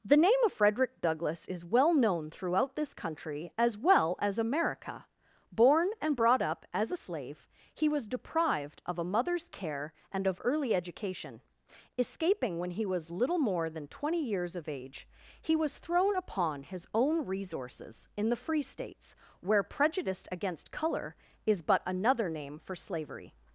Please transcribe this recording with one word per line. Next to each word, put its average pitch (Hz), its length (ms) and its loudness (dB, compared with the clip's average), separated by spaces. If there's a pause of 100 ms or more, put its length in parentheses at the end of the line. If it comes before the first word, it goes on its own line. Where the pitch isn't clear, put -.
The 247 140 6
name 339 140 6 (120)
of 453 80 4
Frederick 214 520 2
Douglass 160 480 -2
is 175 160 -6
well 254 280 4
known 185 380 2
throughout 185 460 -2
this 302 180 -2
country 156 640 -8
as 233 180 2
well 208 440 4
as 202 180 0
America. 226 680 -4 (440)
Born 285 380 6 (120)
and 311 140 0
brought 233 260 4
up 165 320 -2
as 220 200 0
a 359 40 -2
slave, 156 540 -6 (260)
he 311 140 0
was 294 180 0
deprived 214 760 -2
of 170 140 -4
a 170 60 0
mother's 247 440 0
care 151 460 -6 (180)
and 190 140 0
of 190 180 0
early 269 300 2
education. 175 680 -4 (580)
Escaping 254 600 2
when 180 140 -4
he 196 120 -2
was 180 260 0
little 262 280 0
more 180 320 0
than 156 180 -8
twenty 330 340 -2
years 180 320 -2
of 165 140 -6
age, 135 400 -10 (320)
he 320 160 0
was 302 220 0
thrown 370 360 2
upon 165 500 -2
his 180 280 -8
own 294 320 2
resources 185 840 -4 (120)
in 214 100 2
the 240 80 2
free 311 260 -2
states, - 540 -6 (240)
where 202 220 2
prejudice 277 680 -2
against 175 400 -4
colour 233 460 -4 (300)
is 202 160 2
but 190 240 4
another 196 420 2
name 151 300 -6
for - 180 -8
slavery. 139 600 -6 (180)